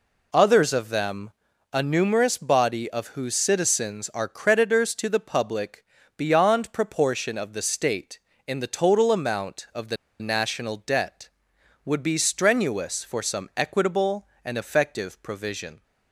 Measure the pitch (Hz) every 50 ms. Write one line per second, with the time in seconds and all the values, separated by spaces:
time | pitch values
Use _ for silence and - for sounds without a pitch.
0 | _ _ _ _ _ _ - 151 196 208 240 214 151 139 139 123 110 110 113 107
1 | 101 101 98 101 101 110 _ _ _ _ _ _ _ _ - 135 139 143 151 165
2 | 190 202 214 226 247 247 - - 151 135 143 127 123 117 117 117 117 - - 117
3 | 113 - - 143 131 123 - - - - 196 190 170 - - - 117 104 104 104
4 | 101 - - 117 110 104 _ - - 208 220 214 233 202 226 226 233 220 - -
5 | - 214 202 214 _ - - 135 113 107 113 107 104 - - _ _ _ _ _
6 | _ _ _ - 139 156 156 160 180 202 226 233 226 - - - 214 214 - -
7 | 147 131 123 - - 127 110 107 104 104 107 107 - - - - 165 147 110 90
8 | - _ - _ _ _ _ _ _ - 131 139 123 120 - - 170 180 202 208
9 | 226 226 220 190 143 123 107 101 98 95 - - - _ _ 117 113 110 113 -
10 | _ _ _ _ 110 107 110 110 113 - - - 120 113 110 104 _ - 139 127
11 | 98 - _ _ - _ _ _ _ _ _ _ _ _ _ _ _ 135 151 143
12 | 131 160 160 160 - - - - 180 202 233 254 202 143 107 98 87 80 - -
13 | - - - 117 - - - 101 95 - _ - 160 - - 202 185 190 175 196
14 | 196 196 196 202 _ _ _ _ _ 127 120 117 - - - 151 147 - _ 113
15 | 98 92 - _ - - 107 98 104 104 101 - 90 82 78 - _ _ _ _
16 | _ _